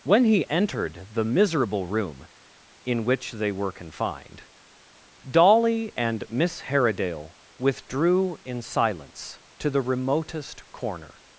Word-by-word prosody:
When 225 +6 +6
he 210 -9 +4
entered 95 - -1
the 110 0 0
miserable 120 - +2
room 90 -8 -4 0.6
in 120 -3 -1
which 130 +1 0
they 105 -2 -1
were 100 0 -3
confined, 85 -4 -8 0.9
Dolly 225 - +6
and 115 -3 -2
Miss 165 +9 -1
Haredale 95 - -1 0.2
withdrew 165 +7 +1
in 125 -1 -7
silence 105 -9 -3 0.2
to 150 - -1
the 140 -1 +1
remotest 135 +5 -3
corner. - - -8
125 Hz, 115 wpm, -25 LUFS, 105-165 Hz, 0.9 s, When